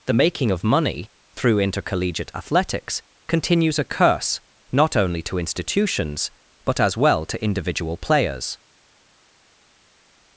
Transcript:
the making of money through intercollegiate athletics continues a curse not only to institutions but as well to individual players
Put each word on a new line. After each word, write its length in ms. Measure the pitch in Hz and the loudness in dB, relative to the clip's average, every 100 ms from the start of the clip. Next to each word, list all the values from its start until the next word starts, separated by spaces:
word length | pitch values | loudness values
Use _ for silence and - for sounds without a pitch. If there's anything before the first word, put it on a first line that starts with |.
| - | 0
the 60 | |
making 360 | 117 160 - 120 | 2 2 2 0
of 140 | 92 | 2
money 480 | 107 143 139 67 - _ _ | 2 2 0 -4 -10 _ _
through 240 | - 123 104 | -2 2 4
intercollegiate 720 | 98 98 - 92 90 90 - | 2 -2 -4 -2 -2 -4 -8
athletics 680 | - - 165 185 - - - _ _ - | -10 0 0 0 -6 -6 -10 _ _ -4
continues 500 | 165 - 170 160 151 | -2 2 2 2 0
a 60 | |
curse 580 | 139 - 170 78 - - _ _ _ | -4 2 2 4 -2 -6 _ _ _
not 260 | 127 156 117 | 2 2 2
only 240 | 92 85 | 2 0
to 160 | - 90 | -4 -4
institutions 920 | 85 - - 196 208 - 78 73 - _ _ _ | -4 -6 -2 0 0 0 -4 -4 -8 _ _ _
but 140 | - 127 | -4 0
as 180 | 104 110 | 0 4
well 260 | 147 90 | 2 2
to 180 | 80 - | -2 -4
individual 540 | 107 98 82 82 80 82 | -2 -2 -2 -4 -4 -6
players 600 | - 151 92 65 - - _ _ _ _ _ _ _ _ _ _ _ _ _ _ _ _ _ | 0 2 2 -4 -8 -12 _ _ _ _ _ _ _ _ _ _ _ _ _ _ _ _ _